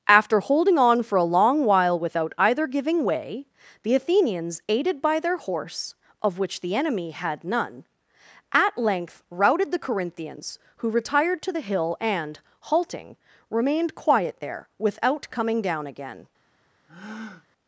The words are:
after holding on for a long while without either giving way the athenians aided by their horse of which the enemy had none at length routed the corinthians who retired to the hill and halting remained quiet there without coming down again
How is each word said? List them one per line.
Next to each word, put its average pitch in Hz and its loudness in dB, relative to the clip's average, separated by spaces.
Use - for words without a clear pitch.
after 208 6
holding 320 4
on 240 4
for 208 0
a 180 4
long 208 4
while 185 4
without 165 -2
either 247 2
giving 285 -2
way 160 -4
the 226 2
athenians 247 0
aided 269 0
by 311 2
their 339 -2
horse - -8
of 185 -2
which 190 -4
the 180 -4
enemy 220 -2
had 156 -6
none 160 -4
at - 0
length 190 -4
routed 262 2
the 359 -2
corinthians 175 -8
who 233 -2
retired 285 0
to 370 -6
the 302 -4
hill 185 -2
and 175 -4
halting 143 -2
remained 294 -2
quiet 208 2
there 120 -10
without 247 -2
coming 226 -2
down 160 -4
again 127 -14